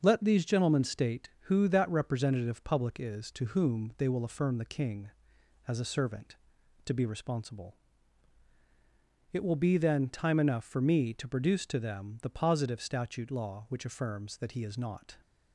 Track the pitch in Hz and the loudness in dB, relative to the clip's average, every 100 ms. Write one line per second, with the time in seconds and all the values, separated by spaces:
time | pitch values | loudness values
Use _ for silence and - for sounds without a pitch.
0 | 180 226 208 208 160 196 175 147 127 - | 6 4 4 4 4 4 6 4 2 0
1 | 123 120 - _ - 190 202 190 180 165 | -2 -2 -10 _ 0 2 4 4 2 0
2 | - 131 139 131 120 117 - 147 120 - | 0 0 2 2 -2 -4 -2 -2 -2 -4
3 | 123 104 113 - 120 190 160 113 110 - | -8 -6 -10 -6 -2 0 0 0 -6 -2
4 | 135 127 117 - 139 120 113 - 135 101 | 0 0 -4 -2 -2 -2 -6 -4 -4 -4
5 | 101 _ _ _ _ _ - 120 120 - | -12 _ _ _ _ _ -6 -6 -4 -2
6 | 131 104 - - _ _ _ _ - 123 | -4 -4 -14 -20 _ _ _ _ -4 -2
7 | 117 107 - 117 104 104 92 _ _ _ | -2 -4 -6 -6 -8 -12 -14 _ _ _
8 | _ _ _ _ _ _ _ _ _ _ | _ _ _ _ _ _ _ _ _ _
9 | _ _ _ 180 190 156 175 180 160 147 | _ _ _ -4 0 2 4 6 4 4
10 | 127 - 165 156 147 117 - 135 135 165 | 0 -2 2 4 4 2 -4 0 4 4
11 | 117 113 123 131 143 190 - 135 113 98 | 2 -4 -4 0 2 0 0 -4 -4 -6
12 | 101 113 123 - 165 160 131 117 - 131 | -10 -10 -10 0 2 2 0 -4 -4 -4
13 | 120 - 113 131 104 98 110 131 127 - | -4 -6 -6 -4 -4 -8 -8 -8 -8 -6
14 | 120 104 104 - 117 127 107 107 120 104 | -6 -6 -10 -8 -8 -6 -6 -6 -6 -8
15 | - - _ _ _ | -14 -20 _ _ _